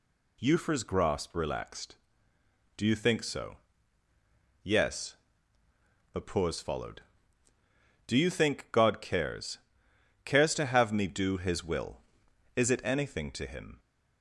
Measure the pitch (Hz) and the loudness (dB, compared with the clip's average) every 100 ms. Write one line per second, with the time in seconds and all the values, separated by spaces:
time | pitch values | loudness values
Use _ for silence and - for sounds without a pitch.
0 | _ _ _ _ 120 160 - 147 107 95 | _ _ _ _ 2 2 2 -4 0 2
1 | 80 73 - 85 78 62 52 - - - | 2 0 -6 -4 -4 -4 -8 -14 -16 -18
2 | _ _ _ _ _ _ _ - 107 107 | _ _ _ _ _ _ _ -2 0 2
3 | 120 110 - - 53 - _ _ _ _ | 2 0 -4 -8 -8 -14 _ _ _ _
4 | _ _ _ _ _ _ 90 104 69 - | _ _ _ _ _ _ 2 2 2 -2
5 | - - _ _ _ _ _ _ _ _ | -12 -14 _ _ _ _ _ _ _ _
6 | _ 92 - 104 87 76 - 67 57 55 | _ -10 -2 0 0 -2 -6 -6 -8 -14
7 | _ _ _ _ _ _ _ _ _ _ | _ _ _ _ _ _ _ _ _ _
8 | - 120 180 - 156 135 - 113 113 104 | 0 2 2 2 0 0 0 4 4 2
9 | - 92 69 53 - - _ _ _ _ | -4 -2 -2 -6 -12 -14 _ _ _ _
10 | _ _ - 139 156 - 139 127 113 107 | _ _ 0 4 4 2 2 4 4 2
11 | 98 - 95 95 92 85 80 76 53 - | 0 0 0 0 0 -2 -2 -4 -4 -12
12 | _ _ _ _ _ - 120 123 110 135 | _ _ _ _ _ 0 2 2 0 -2
13 | 143 - 71 - 69 67 53 55 _ _ | -2 -6 -6 -6 -8 -10 -12 -18 _ _
14 | _ _ | _ _